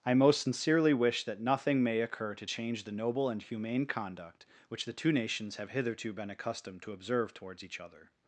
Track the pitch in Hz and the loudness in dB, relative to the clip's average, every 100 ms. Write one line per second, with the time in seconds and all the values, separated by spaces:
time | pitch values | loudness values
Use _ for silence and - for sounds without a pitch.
0 | 127 127 135 143 131 123 - 160 156 135 | 6 8 8 6 0 -2 2 4 6 6
1 | 120 117 - 101 117 135 - 135 120 113 | 4 2 -4 -4 0 2 2 2 4 2
2 | 113 - 107 104 104 - 117 113 104 104 | -2 -4 -6 -6 -8 -6 -4 -6 -6 -4
3 | 117 123 135 107 - 113 113 123 139 - | -2 0 0 -2 -6 -6 -2 -2 0 -2
4 | 101 87 85 _ - - _ 113 - 113 | -4 -8 -14 _ -20 -20 _ -8 -8 -2
5 | 156 143 110 - 107 - 101 123 120 110 | 2 2 0 -4 -6 -8 -4 -2 -2 -2
6 | 113 101 101 95 117 113 - 92 - 98 | -6 -6 -8 -6 -6 -6 -10 -12 -12 -12
7 | 92 123 107 - 95 90 92 - 87 80 | 0 0 0 -6 -14 -14 -12 -12 -12 -16
8 | 80 _ | -20 _